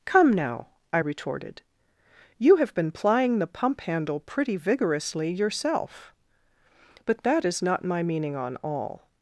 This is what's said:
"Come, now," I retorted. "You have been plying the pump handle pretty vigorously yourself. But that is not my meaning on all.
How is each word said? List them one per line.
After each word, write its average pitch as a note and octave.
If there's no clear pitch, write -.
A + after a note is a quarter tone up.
"Come, E4+
now," B2+
I E3
retorted. D3
"You D#4
have C#4
been D#3+
plying A#3
the E3
pump -
handle D#3
pretty B3
vigorously E3
yourself. G#3
But A3
that D4
is F3
not F3+
my F3
meaning D#3
on B2+
all. C#3